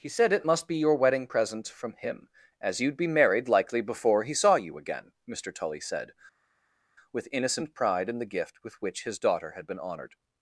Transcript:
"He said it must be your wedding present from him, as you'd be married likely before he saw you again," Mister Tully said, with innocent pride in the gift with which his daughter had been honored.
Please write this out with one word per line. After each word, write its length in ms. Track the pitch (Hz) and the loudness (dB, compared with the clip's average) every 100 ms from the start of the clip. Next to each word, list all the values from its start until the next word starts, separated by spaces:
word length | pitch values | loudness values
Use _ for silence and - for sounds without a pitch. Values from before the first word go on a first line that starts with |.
"He 80 | 147 | -8
said 240 | - 226 | 2 4
it 140 | 196 156 | 4 2
must 200 | 165 - | 0 0
be 120 | 160 | 0
your 180 | 156 147 | 2 6
wedding 320 | 131 131 127 | 4 4 0
present 400 | 117 107 113 - | 0 0 -4 -12
from 240 | - 117 | -12 -12
him, 380 | - 120 - _ _ _ _ | -8 -8 -8 _ _ _ _
as 180 | 98 92 | -6 -2
you'd 160 | 131 147 | -2 -2
be 100 | 170 | 0
married 440 | 156 120 104 123 | 4 6 4 4
likely 320 | 101 95 117 | 4 4 -2
before 420 | 104 113 117 104 | -2 0 2 2
he 100 | 113 | 0
saw 220 | 143 202 170 | 2 4 4
you 220 | 87 73 | 0 -12
again," 340 | 73 73 - _ - | -10 -10 -10 _ -14
Mister 260 | 113 98 | -12 -12
Tully 300 | - 82 76 | -6 -6 -6
said, 320 | - 76 60 _ - _ _ _ _ _ _ _ _ | -8 -8 -8 _ -20 _ _ _ _ _ _ _ _
with 160 | 123 - | -8 -6
innocent 420 | 135 127 - 156 | -4 -2 -4 -6
pride 360 | - 117 90 95 | -2 0 0 -2
in 100 | 120 | -6
the 60 | 110 | -6
gift 400 | 92 80 _ 113 | -4 -6 _ -18
with 80 | - | -8
which 240 | 98 - 120 | -8 -6 -10
his 120 | 101 | -2
daughter 340 | 113 85 80 | 0 0 -6
had 140 | 92 85 | -14 -10
been 140 | 92 | -10
honored. 360 | 87 82 62 _ _ _ | -8 -10 -12 _ _ _